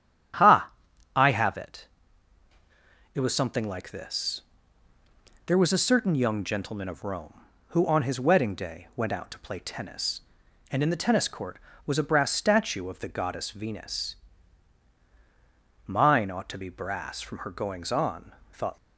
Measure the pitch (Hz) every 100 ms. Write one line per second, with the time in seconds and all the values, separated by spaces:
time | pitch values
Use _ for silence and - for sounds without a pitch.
0 | _ _ _ - 202 117 - _ _ _
1 | _ 135 139 110 107 - - - - _
2 | _ _ _ _ _ _ _ _ _ _
3 | _ - 127 - 127 120 107 92 - 95
4 | - - - - _ _ _ _ _ _
5 | _ _ - - - 185 175 185 - 247
6 | 196 147 120 107 95 104 92 104 95 82
7 | 104 92 78 - - _ _ 170 180 156
8 | 131 127 131 185 117 92 87 80 - -
9 | 110 95 - - - 95 - - 101 -
10 | - - _ _ _ _ _ 135 147 170
11 | - 226 - - 92 - - - - 143
12 | 143 156 139 - - 214 - - 92 90
13 | 95 - 90 - - 98 110 104 - -
14 | - - - - _ _ _ _ _ _
15 | _ _ _ _ _ _ _ _ - 98
16 | 143 139 98 92 - 101 92 87 92 95
17 | - - - 104 104 90 104 92 85 127
18 | 147 85 90 - - - 104 - _